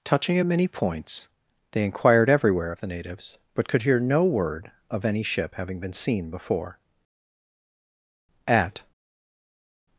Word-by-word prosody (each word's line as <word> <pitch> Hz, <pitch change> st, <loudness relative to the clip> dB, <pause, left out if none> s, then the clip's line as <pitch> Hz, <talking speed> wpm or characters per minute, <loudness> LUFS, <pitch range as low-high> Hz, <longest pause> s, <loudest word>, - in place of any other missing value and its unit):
Touching 160 Hz, +5 st, +2 dB
at 180 Hz, -, +2 dB
many 175 Hz, +1 st, +2 dB
points, 80 Hz, -, -3 dB, 0.4 s
they 110 Hz, -, 0 dB
inquired 115 Hz, +4 st, +5 dB
everywhere 95 Hz, -12 st, +3 dB
of 85 Hz, -, -9 dB
the 105 Hz, -, -8 dB
natives, 90 Hz, 0 st, -9 dB, 0.2 s
but -, -, -2 dB
could -, -, +1 dB
hear 135 Hz, -3 st, +3 dB
no 140 Hz, +7 st, +3 dB
word 105 Hz, -, -1 dB, 0.2 s
of 110 Hz, -3 st, -5 dB
any 110 Hz, -1 st, -1 dB
ship -, -, -3 dB
having 95 Hz, -1 st, -8 dB
been 90 Hz, 0 st, -9 dB
seen 95 Hz, -6 st, -1 dB
before. -, -, -5 dB, 1.7 s
At -, -, +2 dB
110 Hz, 140 wpm, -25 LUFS, 90-140 Hz, 1.7 s, inquired